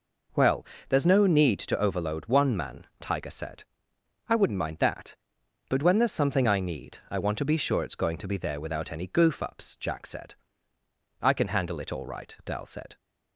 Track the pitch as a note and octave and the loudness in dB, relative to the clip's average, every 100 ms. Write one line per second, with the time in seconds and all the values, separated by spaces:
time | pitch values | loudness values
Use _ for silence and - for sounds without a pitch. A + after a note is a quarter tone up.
0 | _ _ _ - B2+ D#2 - - - C#3 | _ _ _ 2 2 2 -6 -20 0 2
1 | D3+ G3 G3 D3+ D3 F#2+ - A#2+ G#2 F2 | 6 6 6 6 4 2 0 0 0 0
2 | D#2+ D#2+ F2+ C3 C#3+ G2+ C2+ B1 - _ | -2 -4 2 2 4 0 -4 -10 -20 _
3 | - D#2+ - - - - - _ _ _ | -4 -4 -2 -4 -4 -10 -20 _ _ _
4 | _ _ - A3+ F3 G2 D#2 D#2+ B2 - | _ _ -2 2 2 2 -2 0 0 0
5 | - - _ _ _ _ _ C3 D#3 G3+ | -14 -18 _ _ _ _ _ 2 4 4
6 | A#3 - C#3+ C3+ A#2+ G2 F#2 D#2 C#2+ - | 2 2 2 2 2 2 0 -6 -10 -18
7 | - G2 G2 A2 C#3+ D#3 - F#2+ D2 - | -6 -2 -2 -2 0 0 0 0 0 -2
8 | E2+ E2 F#2 G2 E2+ D2 D#2 D#2 D#2+ D#2+ | -2 -2 -4 -4 -4 -4 -4 -4 -4 -6
9 | F#2 - E3 - - - - - - C#2 | -2 4 4 2 -8 -4 -8 -4 -6 -4
10 | - - - - _ _ _ _ _ _ | -6 -6 -10 -20 _ _ _ _ _ _
11 | _ _ C3 C#3 G2+ G2 F2 D#2+ C#2+ C#2 | _ _ 0 0 0 0 -2 -4 -6 -6
12 | C2 G1+ - - - B1+ - - - - | -6 -10 -10 -12 -8 -6 -6 -8 -10 -20
13 | _ _ _ | _ _ _